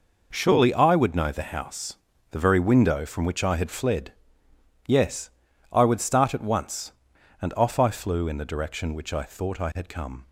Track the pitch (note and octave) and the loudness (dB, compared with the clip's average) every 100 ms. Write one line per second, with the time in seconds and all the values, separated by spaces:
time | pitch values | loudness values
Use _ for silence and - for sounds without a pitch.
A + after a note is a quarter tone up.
0 | _ _ _ - F3 D#3 B2 - D3+ F3 | _ _ _ -2 2 4 4 4 4 4
1 | A2 E2+ D2+ C#2 D2+ D2+ - - - - | 2 0 -2 -4 -8 -10 -10 -12 -14 -14
2 | _ _ _ D#2+ F#2 F#2 F2+ B2 G2 D2 | _ _ _ 0 4 4 6 6 6 2
3 | D#2 - E2+ - F#2+ E2+ F2 - B2+ F2+ | -4 -2 -2 -2 -2 0 -2 -2 -2 -2
4 | C2+ _ _ _ _ _ _ _ - C3+ | -6 _ _ _ _ _ _ _ 2 2
5 | - - - _ _ _ _ A2 A#2+ A2+ | 2 -4 -14 _ _ _ _ 2 2 2
6 | - C3 C3+ A#2+ G#2+ G#2+ - - - _ | 0 2 2 -2 -2 -2 -4 -12 -12 _
7 | _ _ _ _ F2 - A#2 - A#2+ - | _ _ _ _ -6 0 0 2 0 0
8 | G2 F2 E2+ D2 D2+ D2 D2+ - E2 D#2 | -2 -2 -2 -4 -6 -6 -6 -4 -6 -6
9 | D2+ D2+ C#2 - F#2+ F#2+ E2+ F#2 F2+ F2+ | -6 -6 -6 -6 -6 -4 -4 -4 -8 -10
10 | C#2 B1+ C2 | -10 -12 -16